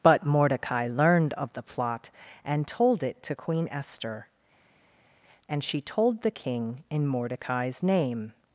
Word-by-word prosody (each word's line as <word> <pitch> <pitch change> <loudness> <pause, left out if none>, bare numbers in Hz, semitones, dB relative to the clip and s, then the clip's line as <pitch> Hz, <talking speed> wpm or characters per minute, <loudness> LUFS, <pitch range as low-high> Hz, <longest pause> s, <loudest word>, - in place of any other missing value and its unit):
But 165 -3 +8
Mordecai 140 -4 +3
learned 155 +5 +5
of 135 -4 -6
the 125 - -8
plot 120 -2 -4 0.3
and 145 +1 -1
told 240 - +3
it 130 - -4
to 150 - -4
Queen 165 +5 -2
Esther, 115 -6 -7 1.2
and 145 -1 -2
she 145 +2 0
told 220 - +1
the 220 - +2
king 125 - -5
in 150 -1 0
Mordecai's 125 0 -3
name. 130 - +1
140 Hz, 140 wpm, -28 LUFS, 125-160 Hz, 1.2 s, But